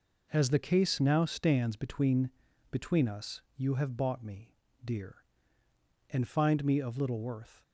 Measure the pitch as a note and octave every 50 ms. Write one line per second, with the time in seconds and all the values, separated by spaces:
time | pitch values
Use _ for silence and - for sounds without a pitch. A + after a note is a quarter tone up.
0 | _ _ _ _ _ _ - D#3 C#3+ B2 D3 C#3 - - F3+ F#3 F#3+ - - -
1 | C#3 C#3 D3 D#3+ E3 D3+ - - - E3 C#3+ B2+ A#2+ A#2 G#2+ - - - - -
2 | C#3+ C3+ B2+ B2+ C3 B2+ _ _ _ _ _ _ _ _ - B2+ - - F3+ E3+
3 | C3+ A2 G#2 G#2 - - - - _ _ _ - C3 C3+ C3+ B2+ D3 C3+ B2 A#2
4 | C3+ C3 B2+ B2 A2+ G#2+ G2 G2 A2+ _ _ _ _ _ _ _ A#2+ A#2 A#2 G#2
5 | F#2+ F#2 - - _ _ _ _ _ _ _ _ _ _ _ _ _ _ _ _
6 | _ _ - C3 A#2+ - - D#3 D3+ D3+ D3+ D3 C#3+ C#3+ C#3 C#3+ C3+ A#2+ A#2 C3+
7 | C#3+ B2+ A#2+ A2 A2 B2+ A#2 A2 A2+ - - - _ _